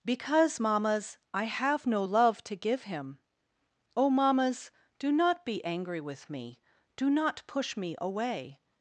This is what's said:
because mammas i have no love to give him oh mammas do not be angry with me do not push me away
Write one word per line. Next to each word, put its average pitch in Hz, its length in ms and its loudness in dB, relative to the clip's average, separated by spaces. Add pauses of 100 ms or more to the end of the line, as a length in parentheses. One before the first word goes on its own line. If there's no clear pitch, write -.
because 294 560 2
mammas 214 580 0 (140)
i 196 120 -2
have 262 420 -2
no 214 180 2
love 214 420 4
to 208 120 -8
give 220 280 -2
him 143 360 -8 (800)
oh 269 160 4
mammas 262 580 2 (300)
do 277 120 0
not 349 320 2
be 220 220 -4
angry 175 340 -4
with 147 300 -10
me 123 300 -10 (360)
do 269 140 0
not 302 380 0
push - 280 -4
me 175 240 -4
away 190 600 -6 (220)